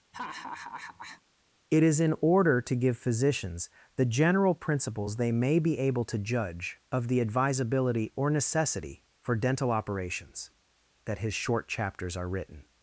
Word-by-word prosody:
It 155 0 +6
is 160 -1 +5
in 160 -1 +3
order 160 -6 +5
to 130 - -2
give 125 -1 +1
physicians 115 - -1 0.3
the 130 - +3
general 175 +9 +4
principles 110 -10 -3
they 120 -1 0
may 125 +8 +3
be 160 -2 +1
able 130 -3 0
to 115 - -4
judge 100 -5 -4
of 125 -2 -2
the 125 -1 +2
advisability 125 -1 0
or 140 +2 0
necessity 145 - 0 0.2
for 120 - -1
dental 130 +2 0
operations 100 -5 -4 0.6
that 105 -3 -5
his 110 0 -4
short 115 -2 -1
chapters 90 -2 -4
are 90 0 -6
written. 90 -6 -8
125 Hz, 140 wpm, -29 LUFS, 105-140 Hz, 0.6 s, It